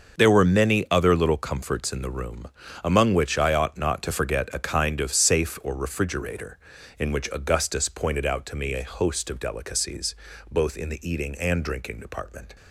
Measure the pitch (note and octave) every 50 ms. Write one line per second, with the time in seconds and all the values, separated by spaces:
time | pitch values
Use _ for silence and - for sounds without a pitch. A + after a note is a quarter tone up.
0 | - - - - A2 A2 G#2 G#2 F#2 F2+ F#2 G#2 G#2+ A2 A2 G#2+ - _ F2 F2+
1 | E2+ F2+ F2 E2 E2 D#2+ D#2 D2 - - D2+ C2+ - - C2+ B1+ - - C2+ C2
2 | B1+ B1+ B1+ B1+ B1 A#1+ A1+ G#1+ A#1+ - _ - - - - - - E2+ F2+ G#2
3 | A2+ A2+ G2 E2+ D2+ - - - D2+ D#2 D#2 D2+ D2+ - - - D2+ D#2 A#1 -
4 | - E2+ D2+ - D2 C2+ D2+ C2+ B1+ - - - - - - D#2 D#2 D2+ D2+ D2
5 | C#2 C2+ - - - - F2+ D#2+ D2 - - - - C2+ C2 C2 C#2 C#2 - -
6 | G2 F2+ - C2+ A1+ A#1 A1+ - - - - _ _ - - - - - - -
7 | D2+ D2 D2 C#2 C2+ - - C#2+ C#2 - E2 D#2 - - - C#2 - - - -
8 | - D#2+ D2 C#2+ C2+ C#2 C2 C2+ - - - D2 C#2+ C#2 B1+ C2 C2 - - -
9 | - E2+ D2 - - - C#2+ B1+ - A1 G#1+ - - - - - - - - -
10 | - - - - - - - - - - - E2+ D#2 D2 - - - D2+ D2+ -
11 | - F2 E2+ D2+ D2 C#2+ C#2+ - E2+ F2 F2 E2+ D2+ D2 C#2 B1+ - - - A#1+
12 | - - - - G1+ G1+ - - - - - - - -